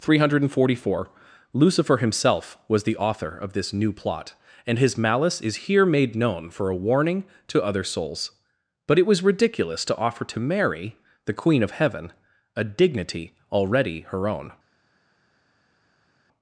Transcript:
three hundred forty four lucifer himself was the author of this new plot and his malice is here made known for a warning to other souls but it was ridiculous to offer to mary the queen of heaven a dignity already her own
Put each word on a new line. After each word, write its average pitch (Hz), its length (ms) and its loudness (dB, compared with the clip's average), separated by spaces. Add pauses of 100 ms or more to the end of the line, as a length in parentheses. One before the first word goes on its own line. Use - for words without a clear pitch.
three 156 160 4
hundred 143 340 2
forty 127 300 2
four 95 300 -2 (420)
lucifer 156 440 4
himself 110 600 0 (100)
was 107 180 2
the 110 120 0
author 90 420 -4
of 98 140 -10
this - 220 -4
new 104 180 0
plot 87 420 -8 (320)
and 117 140 0
his 127 180 2
malice 120 440 0
is - 260 -6
here 196 180 4
made 143 300 2
known 95 340 -2
for 95 200 -2
a 95 60 0
warning 143 500 0 (220)
to 139 160 0
other 98 200 -2
souls 82 480 -6 (560)
but 151 120 4
it 180 60 4
was 185 180 2
ridiculous 190 600 0
to - 120 0
offer 117 280 -4
to - 140 -8
mary 117 560 -2 (300)
the 107 80 -4
queen 147 300 2
of 95 80 -2
heaven 92 420 -4 (420)
a 110 80 -2
dignity 107 680 -2 (180)
already 98 500 0
her 95 260 -4
own 76 260 -6 (1900)